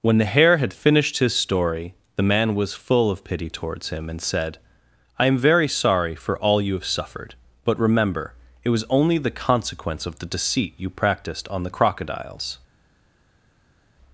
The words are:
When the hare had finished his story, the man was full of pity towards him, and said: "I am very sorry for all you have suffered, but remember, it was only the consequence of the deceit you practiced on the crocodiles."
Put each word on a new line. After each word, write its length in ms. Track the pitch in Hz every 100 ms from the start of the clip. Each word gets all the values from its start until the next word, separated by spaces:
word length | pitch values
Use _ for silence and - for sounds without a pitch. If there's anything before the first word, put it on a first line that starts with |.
When 140 | 113 110
the 80 |
hare 320 | 104 131 165 170
had 160 | 120
finished 460 | - 151 151 143 -
his 160 | 123
story, 580 | - - 92 87 82 87 _ _
the 80 | -
man 320 | 98 104 113
was 180 | 101 101
full 380 | - - 123 110
of 120 | 92
pity 280 | - 85 82
towards 380 | - 82 82 -
him, 200 | 80 80
and 100 | 82
said: 380 | - 90 80 - _ _ _ _ _ -
"I 80 | 131
am 100 | 131
very 300 | 135 170 151
sorry 480 | - 113 92 85
for 240 | 80 - 98
all 200 | 104 104
you 140 | 98
have 120 | 92
suffered, 500 | - - - - - - _ _
but 140 | - 113
remember, 560 | 110 113 104 80 69 - - _
it 80 | 123
was 120 | 117 110
only 300 | 135 160 165
the 180 | 131 -
consequence 720 | - 123 - - - 78 90
of 100 | -
the 80 |
deceit 480 | 87 87 - - 98
you 140 | - 92
practiced 580 | - 104 95 - 80 -
on 120 | 95
the 80 | 90
crocodiles." 880 | - 113 - 85 - - - - - _ _ _ _ _ _ _ _ _ _ _ _ _ _ _